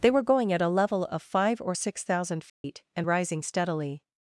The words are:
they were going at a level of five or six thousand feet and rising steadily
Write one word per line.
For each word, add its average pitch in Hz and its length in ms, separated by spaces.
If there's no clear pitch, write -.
they 233 80
were 262 140
going 240 280
at 175 120
a 170 120
level 190 300
of - 160
five 208 400
or 180 140
six - 320
thousand 175 400
feet - 400
and 170 120
rising 175 380
steadily 156 600